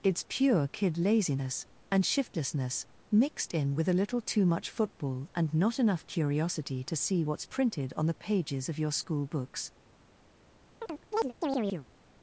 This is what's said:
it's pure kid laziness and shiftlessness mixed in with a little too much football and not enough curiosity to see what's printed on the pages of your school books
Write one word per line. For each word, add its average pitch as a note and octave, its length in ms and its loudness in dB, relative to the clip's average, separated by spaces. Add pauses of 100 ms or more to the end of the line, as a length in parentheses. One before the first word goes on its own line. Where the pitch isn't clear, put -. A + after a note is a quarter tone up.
it's F#3+ 240 0
pure G#3+ 400 2
kid E3+ 300 0
laziness E3+ 680 0 (240)
and G3 120 6
shiftlessness - 840 -2 (240)
mixed A#3+ 420 2
in C#3+ 220 0
with D#3 120 0
a F#3 60 2
little G3+ 260 0
too G3+ 280 2
much E3+ 240 0
football C#3 640 -4
and D#3+ 180 0
not F#3 240 2
enough G#3+ 300 2
curiosity D3 760 -2
to - 100 -4
see F3 280 0
what's D3+ 260 -2
printed F#3 520 -2
on D#3 80 0
the E3 160 0
pages D3+ 480 -2
of D3+ 100 -6
your D3+ 140 0
school C#3+ 340 -2
books - 460 -6 (2500)